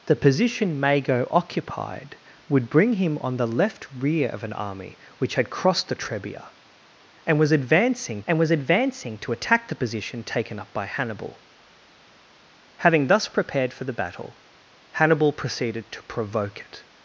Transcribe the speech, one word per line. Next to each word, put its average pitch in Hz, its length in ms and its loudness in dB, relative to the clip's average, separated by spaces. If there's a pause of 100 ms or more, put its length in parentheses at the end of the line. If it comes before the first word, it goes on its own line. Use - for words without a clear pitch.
The 147 100 4
position 156 640 2
Mago 139 500 2
occupied - 880 -4 (320)
would 127 200 2
bring 208 240 4
him 180 260 0
on 127 180 -4
the 120 100 0
left 139 460 -2
rear 139 360 0
of 104 140 -8
an 107 100 -8
army 98 440 -8 (220)
which - 160 -2
had 123 160 0
crossed - 380 0
the 127 60 -2
Trebia, 104 540 -8 (760)
and 156 140 4
was 151 120 4
advancing 151 760 2
and 160 140 2
was 165 120 4
advancing 156 680 0
to - 140 -6
attack - 360 0
the - 80 -4
position 113 480 -6
taken 113 340 -4
up 98 140 -14
by 101 140 -4
Hannibal. 107 580 -8 (1300)
Having 160 300 4
thus 208 200 4
prepared 135 460 -2
for - 100 -10
the 131 80 -6
battle, - 460 -8 (540)
Hannibal 156 420 4
proceeded 113 580 -4
to - 120 -12
provoke 104 560 -4
it. - 260 -18 (180)